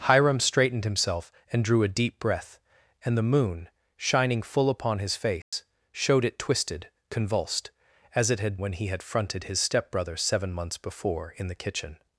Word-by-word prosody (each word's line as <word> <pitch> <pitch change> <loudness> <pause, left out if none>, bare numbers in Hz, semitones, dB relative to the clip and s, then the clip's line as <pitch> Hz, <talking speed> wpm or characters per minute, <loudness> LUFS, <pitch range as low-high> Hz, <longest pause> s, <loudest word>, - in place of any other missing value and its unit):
Hiram 135 0 +7
straightened 125 -2 +4
himself 95 -5 0 0.2
and 120 0 +3
drew 115 0 +4
a 100 -2 0
deep 120 +1 +1
breath, - - -3 0.5
and 120 - +1
the 115 0 +2
moon, 95 -12 +1 0.3
shining 125 -3 +3
full 135 +5 +1
upon 115 -4 -2
his 100 -1 -1
face, - - -3 0.3
showed 135 -3 +3
it 120 - -3
twisted, - - -1 0.2
convulsed, 110 -4 -1 0.5
as 120 0 +4
it 120 - +1
had 105 -2 -2
when 100 0 -3
he 100 +3 -5
had 95 -2 -5
fronted 95 -4 -3
his 95 -2 0
stepbrother 85 -3 0
seven 100 +1 0
months 85 -1 -5
before - - -6
in 95 -2 -6
the 90 - -9
kitchen. 75 +3 -6
110 Hz, 170 wpm, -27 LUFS, 95-120 Hz, 0.5 s, Hiram